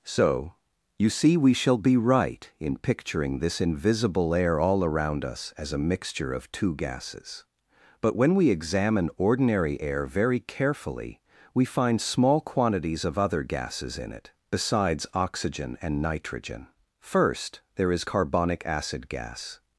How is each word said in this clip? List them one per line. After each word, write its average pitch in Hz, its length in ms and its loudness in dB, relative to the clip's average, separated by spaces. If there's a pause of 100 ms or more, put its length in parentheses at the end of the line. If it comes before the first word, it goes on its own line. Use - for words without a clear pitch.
So, 73 520 0 (420)
you 107 120 4
see, 156 280 4
we 135 160 6
shall 127 240 2
be 127 180 4
right 113 540 2 (100)
in 73 180 -2
picturing 69 640 -2
this 82 220 -2
invisible 87 720 0
air 85 260 2
all 95 240 2
around 76 400 0
us 62 340 -10
as 73 160 -8
a 71 140 -2
mixture 80 460 -4
of 64 180 -8
two 90 240 -2
gases. - 720 -10 (560)
But 113 140 0
when 143 200 4
we 180 140 4
examine 95 680 2
ordinary 104 640 2
air 71 240 -2
very 104 340 0
carefully, 67 800 -4 (340)
we 127 120 4
find 120 340 2
small 135 420 4
quantities 90 600 0
of 85 140 -2
other 98 240 0
gases 65 560 -6
in 57 140 -8
it, 55 200 -16 (200)
besides 95 640 0
oxygen 76 680 -4
and 76 200 0
nitrogen. 67 680 -6 (320)
First, - 640 0 (140)
there 92 160 2
is 87 120 0
carbonic 87 680 0
acid 73 400 -6
gas 58 540 -12 (180)